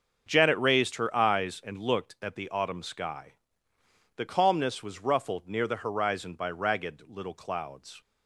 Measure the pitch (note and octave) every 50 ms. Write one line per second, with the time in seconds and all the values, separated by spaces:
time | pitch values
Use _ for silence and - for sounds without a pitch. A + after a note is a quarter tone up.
0 | _ _ _ _ _ - - D#3 D#3+ D#3 C#3 F#2+ B2+ C3+ C3 C3 B2 - - -
1 | A#2 - - A#2+ A2+ A2 G2+ G2 F#2+ F#2 F2+ - - A2 G2+ G2 G#2+ B2 B2 G2+
2 | - _ - _ - G#2 F2+ G2 G2 F2 - G2 G2 F2+ F2+ F2 D#2+ - - -
3 | F2+ E2 D2+ C#2 C2+ D2+ _ _ _ _ _ _ _ _ _ _ _ _ _ _
4 | _ _ _ - A#2 - - F3+ F#3 F#3+ F#3 D#3+ C#3 C3 - - - G#2 F#2 F#2
5 | G2 B2+ C#3+ C3+ - - G2 F2 E2 F2+ G2+ A2+ A#2 A2 A#2 G#2 - A2+ G2+ G#2
6 | G#2 G#2 G2+ F#2+ - F#2 E2+ D#2+ F2+ F2+ E2+ E2+ G2 G#2 G#2+ G2 F2+ E2+ D#2 D2
7 | D2+ - G#2 G2 F#2 F2+ E2+ - - - F#2 E2+ D#2+ C#2 C#2 C#2 _ - - -
8 | _ _ _ _ _